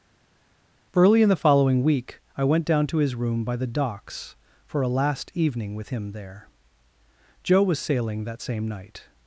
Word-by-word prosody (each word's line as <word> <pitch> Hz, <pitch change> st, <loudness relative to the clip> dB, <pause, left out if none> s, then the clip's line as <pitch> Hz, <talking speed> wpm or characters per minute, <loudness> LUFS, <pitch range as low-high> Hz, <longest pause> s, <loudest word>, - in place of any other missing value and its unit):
Early 205 Hz, +5 st, +7 dB
in 215 Hz, -, +5 dB
the 195 Hz, -, +4 dB
following 140 Hz, -4 st, +4 dB
week 145 Hz, -5 st, -1 dB, 0.2 s
I 135 Hz, -, 0 dB
went 160 Hz, +4 st, +2 dB
down 150 Hz, -2 st, +1 dB
to 160 Hz, -, -2 dB
his 145 Hz, -3 st, +1 dB
room 115 Hz, -1 st, -2 dB
by 120 Hz, +2 st, -3 dB
the 130 Hz, +1 st, -3 dB
docks 120 Hz, -5 st, -6 dB, 0.3 s
for 145 Hz, -, -3 dB
a 130 Hz, -, 0 dB
last 135 Hz, +2 st, -2 dB
evening 120 Hz, -11 st, -2 dB
with 110 Hz, 0 st, -9 dB
him 105 Hz, -5 st, -6 dB
there. 100 Hz, -1 st, -14 dB, 1.0 s
Joe 190 Hz, +2 st, +5 dB
was 175 Hz, -7 st, 0 dB
sailing 115 Hz, -6 st, -3 dB
that 115 Hz, +1 st, -9 dB
same 110 Hz, -3 st, -4 dB
night. 105 Hz, 0 st, -11 dB
130 Hz, 175 wpm, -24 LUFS, 110-150 Hz, 1.0 s, Early